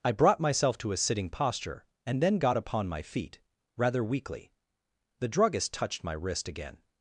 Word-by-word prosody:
I 125 - +3
brought - - +6
myself 140 -5 +3
to 110 -4 -4
a 95 - -2
sitting 100 -3 +1
posture, 85 - -3 0.2
and 130 +4 -1
then 195 +3 +5
got 125 -8 +3
upon 110 -2 -2
my 80 -4 -5
feet, - - -8 0.4
rather 125 0 +2
weakly. 135 +5 -5 0.7
The 125 - -1
druggist 215 - +2
touched - - -4
my 85 - -4
wrist 90 +3 -4
again. - - -10
120 Hz, 180 wpm, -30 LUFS, 95-135 Hz, 0.7 s, brought